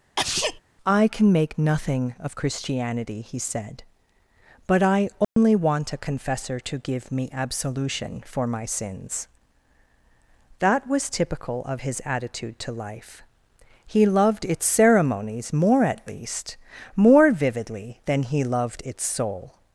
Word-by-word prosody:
"I 205 Hz, +3 st, +5 dB
can 215 Hz, -1 st, +4 dB
make 155 Hz, -3 st, +1 dB
nothing 150 Hz, -5 st, 0 dB
of 145 Hz, -, -9 dB
Christianity," 120 Hz, -6 st, -4 dB
he 125 Hz, +2 st, -10 dB
said, 115 Hz, -2 st, -6 dB, 0.9 s
"but 185 Hz, 0 st, +4 dB
I 195 Hz, +1 st, +3 dB
only 220 Hz, +1 st, +4 dB
want 150 Hz, -5 st, 0 dB
a 145 Hz, -, -6 dB
confessor 130 Hz, -2 st, -5 dB
to 145 Hz, +3 st, -7 dB
give 125 Hz, -1 st, -7 dB
me 130 Hz, -1 st, -3 dB
absolution 135 Hz, +1 st, -4 dB
for 130 Hz, -3 st, -4 dB
my 115 Hz, -2 st, -5 dB
sins." 105 Hz, -4 st, -5 dB, 1.3 s
That 210 Hz, +9 st, +3 dB
was 275 Hz, +1 st, -1 dB
typical 135 Hz, -7 st, -4 dB
of 135 Hz, -2 st, -7 dB
his 130 Hz, -1 st, -5 dB
attitude 120 Hz, -4 st, -6 dB
to 120 Hz, -, -7 dB
life. 110 Hz, 0 st, -13 dB, 0.6 s
He 215 Hz, -1 st, +4 dB
loved 205 Hz, +2 st, +3 dB
its 165 Hz, -4 st, -1 dB
ceremonies 130 Hz, -, +4 dB
more 200 Hz, -, +5 dB
at -, -, -4 dB
least, -, -, -8 dB, 0.4 s
more 270 Hz, +9 st, +9 dB
vividly 120 Hz, -, -4 dB
than 140 Hz, -1 st, 0 dB
he 140 Hz, +2 st, -1 dB
loved 120 Hz, -1 st, -3 dB
its -, -, -8 dB
soul. -, -, -3 dB
135 Hz, 130 wpm, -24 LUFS, 120-190 Hz, 1.3 s, more